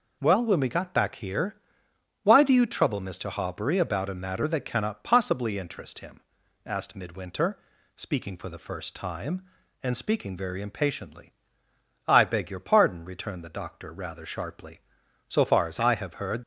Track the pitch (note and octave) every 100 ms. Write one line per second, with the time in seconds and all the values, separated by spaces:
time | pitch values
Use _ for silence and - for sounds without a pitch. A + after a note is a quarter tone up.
0 | _ _ C#3 G3+ A#3 E3+ C3 E3+ F#3 -
1 | G2+ - F#2+ G2 G3 _ _ _ _ _
2 | _ _ G3+ B3 C#4+ B3+ A#3+ - C#3+ G#2
3 | F#2+ - G#2 - F#2 F2+ A2+ F#3+ D#3+ G2+
4 | F#2+ F#2 F#2 F#2+ D3+ D3+ - A2+ G#2 G#2
5 | - A#3+ - B2+ A#2 G2+ F2+ - E2+ -
6 | D#2+ C#2 _ _ _ _ - G2+ - F#2+
7 | F2+ F2 F#2 - F3 - _ _ _ -
8 | - C3+ G#2+ F#2 F#2 D#2+ - E2+ - -
9 | F#2 E2 A2 F#3 - _ _ _ B2+ B2
10 | - A3 G2+ F#2 F#2+ F#2 G2+ - D3 -
11 | F2 C#2+ - _ _ _ _ _ _ _
12 | - C3+ G#2+ G#2+ F#2+ F#2+ - G#3+ E3 F2+
13 | E2 F2+ - F2+ E2 G2+ E2+ _ E2 D#2+
14 | F2 D#2+ D#2+ - E2+ - D#2+ - _ _
15 | _ _ _ - C3+ A2 E2 E2 A#2+ A#2+
16 | F#2+ - F#2+ A#2